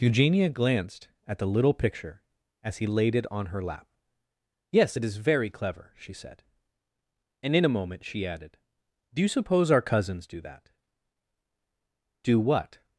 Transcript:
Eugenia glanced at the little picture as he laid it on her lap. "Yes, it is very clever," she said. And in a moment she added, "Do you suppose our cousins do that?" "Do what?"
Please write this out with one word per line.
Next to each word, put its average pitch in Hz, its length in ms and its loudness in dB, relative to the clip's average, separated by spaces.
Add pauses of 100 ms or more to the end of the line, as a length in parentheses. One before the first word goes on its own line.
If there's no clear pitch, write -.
Eugenia 143 480 4
glanced 120 600 -2 (180)
at 104 100 -6
the - 80 -2
little 117 300 4
picture - 480 -4 (400)
as 107 140 -8
he 110 100 -2
laid 107 260 2
it 120 160 -2
on 101 180 -6
her 92 160 -8
lap. 85 240 -8 (840)
"Yes, 196 260 4
it 120 80 -2
is 104 140 -4
very 120 320 0
clever," - 440 -8
she - 200 -18
said. - 280 -18 (1000)
And 143 100 0
in 175 120 4
a - 20 4
moment 95 380 -2
she 98 200 -6
added, 82 320 -10 (540)
"Do 156 100 -2
you 202 60 2
suppose 180 420 2
our 135 120 6
cousins 95 440 -2
do 85 140 -14
that?" 78 300 -18 (1500)
"Do 120 160 4
what?" 113 400 -2 (180)